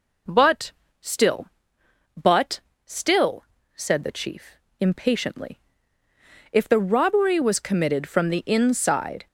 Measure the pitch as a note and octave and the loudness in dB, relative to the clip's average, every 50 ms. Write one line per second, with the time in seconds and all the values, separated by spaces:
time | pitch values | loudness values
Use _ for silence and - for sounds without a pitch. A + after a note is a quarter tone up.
0 | _ _ _ _ _ - E3+ A3+ C4+ D#4+ - _ - - _ _ _ _ _ _ | _ _ _ _ _ 0 2 4 4 4 2 _ -8 -16 _ _ _ _ _ _
1 | - - - - A3 F3 - - - _ _ _ _ _ _ _ _ _ _ _ | -12 -12 0 2 2 2 2 -2 -12 _ _ _ _ _ _ _ _ _ _ _
2 | _ _ _ E3+ - F3+ F3 G3 C4+ _ - - _ _ _ _ _ _ - - | _ _ _ 0 2 4 4 4 0 _ -8 -14 _ _ _ _ _ _ -14 -6
3 | - D4+ F4+ G4+ C4 E3 G2+ - _ _ _ _ _ _ _ - - - E3 D3 | 0 0 2 2 2 0 -2 -8 _ _ _ _ _ _ _ -14 -2 -2 -2 -2
4 | D3 - - - - - - - - - _ _ _ _ _ _ G3 F#3 F#3 - | -2 -8 -10 -8 -10 -10 -10 -12 -20 -20 _ _ _ _ _ _ -2 -2 -2 0
5 | - B3+ B3 - - - - - - - - _ _ _ _ _ _ _ _ _ | -2 -2 -2 -2 -6 -8 -10 -10 -14 -14 -16 _ _ _ _ _ _ _ _ _
6 | _ _ _ _ _ _ - - _ _ - A3 A3 - A#3 A3 G3 F3+ G#3+ B3 | _ _ _ _ _ _ -20 -20 _ _ 0 0 2 2 0 0 2 2 2 2
7 | D#4 F#4+ G#4 G#4 G4 F#4+ F4+ E4+ C4 A3+ G3+ - - - G3 F3 D#3+ D3 D3 C#3 | 2 2 2 2 2 2 0 0 0 0 -2 -2 -4 -2 -2 0 0 0 -2 -2
8 | D3 - - F#3 E3+ E3+ E3+ F3 - - G#3+ A3+ A#3+ B3 B3 - - - D3 - | -4 -2 0 0 0 0 -2 -4 -2 -2 0 0 0 0 0 0 0 0 0 0
9 | - D#2 D2+ - - _ | -2 -8 -12 -14 -16 _